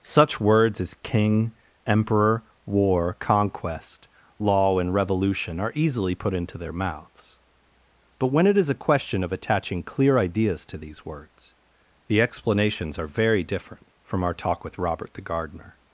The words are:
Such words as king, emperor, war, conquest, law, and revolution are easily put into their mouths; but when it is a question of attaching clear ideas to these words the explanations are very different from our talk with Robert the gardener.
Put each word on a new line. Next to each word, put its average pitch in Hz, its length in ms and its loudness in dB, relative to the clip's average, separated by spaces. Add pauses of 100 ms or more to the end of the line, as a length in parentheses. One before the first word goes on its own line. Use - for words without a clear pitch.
Such - 380 2
words 110 400 4
as 90 140 -6
king, 107 580 0 (320)
emperor, 107 580 2 (220)
war, 95 480 0
conquest, - 960 -2 (320)
law, 98 400 2
and 90 120 0
revolution 95 680 0
are 107 160 -4
easily 123 400 0
put 95 180 -4
into 87 240 -6
their 82 160 -8
mouths; 82 640 -8 (800)
but 131 140 0
when 160 160 4
it 202 100 4
is 185 100 4
a 135 180 -4
question 127 380 0
of 87 80 -4
attaching 92 520 -2
clear 135 340 2
ideas 98 480 0
to - 140 -12
these 78 260 -14
words - 500 -16 (540)
the 107 140 4
explanations 104 760 0
are 80 100 -6
very 110 360 0
different - 480 -8 (100)
from 90 220 -4
our 87 100 0
talk - 300 -4
with - 140 -12
Robert 82 380 -4
the 98 60 -12
gardener. 82 600 -8 (120)